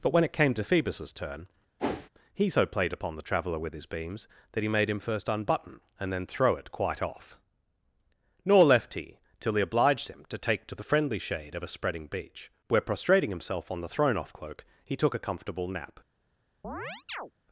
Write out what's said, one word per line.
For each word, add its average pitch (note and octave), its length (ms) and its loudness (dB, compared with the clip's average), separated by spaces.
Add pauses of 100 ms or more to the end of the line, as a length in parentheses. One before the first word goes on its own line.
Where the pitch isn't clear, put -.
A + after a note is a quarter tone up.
But C#3 120 2
when E3+ 100 6
it D#3 100 0
came C#3+ 220 4
to G#2+ 80 0
Phoebus's A#2+ 500 0
turn, D#2 340 -10 (880)
he G3 160 2
so A#2 180 4
played F#2 260 -2
upon E2 240 -6
the D#2 60 -10
traveller E2+ 360 -2
with D#2 160 -6
his D2 120 -12
beams, E2 420 -8 (240)
that A2 100 -2
he G#2+ 60 -2
made G#2+ 220 2
him G#2 100 -2
first G#2+ 280 -4
unbutton, G#2+ 520 -4 (180)
and F#2+ 140 -4
then F#2 140 -4
throw A#2+ 300 2
it - 160 -14
quite F2 300 -2
off: - 360 -8 (1040)
Nor F#3+ 200 8
left B2+ 300 6
he, - 260 -10 (180)
till A2 160 -2
he G#2 80 4
obliged A#2+ 460 2
him C#2 200 -16
to - 100 -8
take - 280 -2
to - 80 -12
the - 160 -12
friendly D3 300 2
shade D2+ 340 -8
of E2+ 100 -6
a F2 40 -8
spreading E2+ 400 -6
beech; - 440 -10 (180)
where, A2 120 4
prostrating D#3 480 2
himself F2+ 420 -6
on F2 100 -4
the E2+ 80 -6
thrown C#3 280 2
off D#2 160 -4
cloak, - 320 -12 (220)
he C#3 100 -4
took D3 200 0
a A#2 100 -6
comfortable F2+ 420 -4
nap. F2+ 280 -8 (1600)